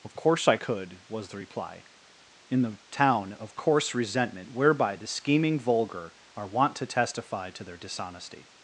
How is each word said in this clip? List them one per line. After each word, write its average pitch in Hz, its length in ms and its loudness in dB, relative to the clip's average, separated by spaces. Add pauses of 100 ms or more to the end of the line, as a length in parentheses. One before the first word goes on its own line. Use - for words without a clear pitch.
'Of - 140 -14
course - 320 4
I 117 100 8
could,' 92 540 -4
was 107 200 -8
the 101 100 -12
reply, 90 460 -10 (680)
in 127 100 2
the 110 160 -2 (140)
town 113 480 4
of 110 160 -12
coarse 151 400 2
resentment 107 580 -2
whereby 131 420 4
the 101 120 -12
scheming 156 520 2
vulgar 113 540 0 (220)
are 104 120 -8
wont 131 300 2
to 135 80 -4
testify 110 680 -2
to - 120 -16
their 90 140 -14
dishonesty. 90 720 -12 (140)